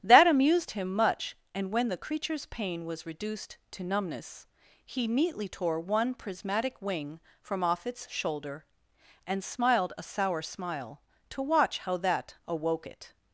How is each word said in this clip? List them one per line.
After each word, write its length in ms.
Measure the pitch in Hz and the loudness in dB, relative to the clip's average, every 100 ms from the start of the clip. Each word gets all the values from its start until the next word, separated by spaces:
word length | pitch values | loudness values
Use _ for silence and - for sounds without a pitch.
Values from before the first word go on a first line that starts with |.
That 220 | 190 247 | 10 10
amused 460 | 339 277 277 349 - | 10 6 6 4 0
him 240 | 208 185 | -6 -2
much, 400 | 196 214 - - - _ | 2 2 0 -8 -12 _
and 180 | 196 190 | -6 -2
when 180 | 220 247 | 0 0
the 80 | 180 | -4
creature's 500 | - 302 - 311 - | -4 -6 -4 -6 -8
pain 380 | - 196 170 | -6 -4 -4
was 200 | 165 165 | -6 -8
reduced 520 | 165 160 214 214 - - _ | -8 -6 -6 -6 -10 -18 _
to 120 | - | -8
numbness 640 | 180 202 185 131 - - - _ _ _ | -2 -2 -2 -6 -10 -18 -20 _ _ _
he 240 | - 262 233 | -8 -4 0
neatly 400 | 240 339 - 202 | 2 0 0 -8
tore 320 | - 175 160 | -2 0 0
one 340 | 175 214 247 | 0 0 0
prismatic 680 | 247 214 180 196 208 254 - | -4 -8 -8 -2 -2 -2 -4
wing 380 | 196 175 143 160 _ _ | -4 -4 -4 -10 _ _
from 220 | - 190 | -6 0
off 240 | 175 175 156 | 2 0 -2
its 220 | 180 - | -10 -10
shoulder, 560 | - 170 151 143 143 _ _ _ _ - _ | -4 -2 -4 -6 -12 _ _ _ _ -20 _
and 180 | - 196 | -4 -4
smiled 500 | - - 247 233 180 - | -4 0 4 4 2 -6
a 60 | |
sour 380 | - - 196 165 | -8 -2 0 0
smile 600 | - - 180 151 117 139 _ _ _ | -4 -8 -6 -6 -8 -14 _ _ _
to 120 | - | -8
watch 380 | 269 320 262 - | 0 2 2 0
how 180 | - 180 | -4 0
that 380 | 185 151 - - - | 2 0 -2 -16 -6
awoke 400 | 165 160 165 - | -2 0 -2 -4
it. 260 | - - _ _ | -16 -20 _ _